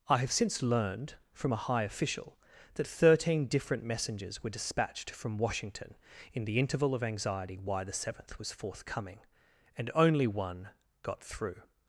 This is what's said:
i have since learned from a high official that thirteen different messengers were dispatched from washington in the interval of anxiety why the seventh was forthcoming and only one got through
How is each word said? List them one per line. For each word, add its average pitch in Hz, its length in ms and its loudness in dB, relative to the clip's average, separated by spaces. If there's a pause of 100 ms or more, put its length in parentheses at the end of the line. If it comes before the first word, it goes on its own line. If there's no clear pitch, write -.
i 135 100 6
have 131 140 2
since - 300 2
learned 117 540 0 (160)
from 135 220 0
a 110 60 2
high 120 260 0
official - 540 -4 (380)
that 151 120 -2
thirteen 160 580 6
different 123 380 0
messengers 107 580 -6
were 113 80 -4
dispatched - 600 -4
from 107 280 -6
washington - 580 -4 (360)
in 117 120 -4
the 110 160 0
interval 135 340 2
of 120 100 -2
anxiety 95 540 -4
why 95 260 -2
the 98 80 -8
seventh - 460 -8
was - 140 -8
forthcoming 98 680 -8 (580)
and 113 160 -4
only 156 340 6
one 95 420 -4 (320)
got - 220 -6
through - 380 -6 (260)